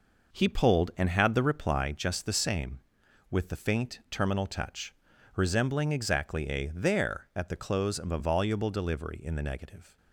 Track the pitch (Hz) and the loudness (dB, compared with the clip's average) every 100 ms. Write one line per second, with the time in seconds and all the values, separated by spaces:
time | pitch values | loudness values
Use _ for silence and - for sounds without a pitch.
0 | _ _ _ - 190 - 131 85 87 - | _ _ _ 0 0 4 6 6 4 2
1 | 92 92 107 113 131 151 - 69 69 76 | 2 4 4 4 2 0 0 0 0 -2
2 | 90 - - - - 92 65 65 _ _ | -4 -4 -2 -2 0 -2 -4 -10 _ _
3 | _ _ _ 92 - 82 - 110 120 - | _ _ _ -2 -2 -4 0 0 -2 -8
4 | _ - 98 101 95 - - - - _ | _ -2 0 0 -2 -4 -6 -8 -14 _
5 | _ _ - - 90 104 131 139 151 143 | _ _ -8 0 2 4 2 0 0 -2
6 | 113 73 71 80 69 69 69 85 139 202 | 0 -2 0 -4 -2 -2 -4 0 0 2
7 | 69 50 - - 90 85 - 98 101 101 | 0 -4 -8 -8 -6 -8 -2 0 0 -2
8 | 90 80 80 85 104 107 107 101 87 78 | -4 -2 0 0 2 0 -2 -2 -2 -2
9 | 80 80 78 78 71 67 - - - _ | -6 -8 -4 -2 -2 -6 -12 -18 -20 _
10 | _ | _